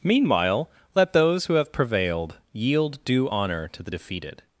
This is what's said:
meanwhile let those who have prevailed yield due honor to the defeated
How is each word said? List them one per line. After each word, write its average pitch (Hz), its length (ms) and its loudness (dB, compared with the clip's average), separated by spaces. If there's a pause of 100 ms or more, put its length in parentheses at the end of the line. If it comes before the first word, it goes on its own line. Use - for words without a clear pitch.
meanwhile 139 640 2 (260)
let 185 180 2
those 165 320 2
who 175 80 -2
have 151 180 0
prevailed 90 680 -2 (140)
yield 139 540 -2
due 127 240 0
honor 92 420 -2
to - 140 -16
the - 80 -10
defeated 87 540 -10 (180)